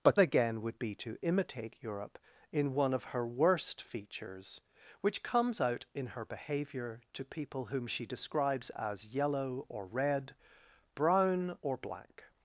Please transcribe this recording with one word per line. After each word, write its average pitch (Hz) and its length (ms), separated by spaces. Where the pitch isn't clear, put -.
But 135 160
again 117 420
would 113 180
be 107 160
to - 260
imitate 170 600
Europe 104 360
in 143 220
one 135 200
of 131 120
her 120 200
worst 147 560
features 101 800
which 202 200
comes 240 380
out 123 240
in 135 140
her 110 160
behaviour 120 760
to 135 140
people 143 400
whom 120 220
she - 180
describes 139 640
as 107 400
yellow 135 580
or 104 180
red, 135 460
brown 180 680
or 135 140
black. - 480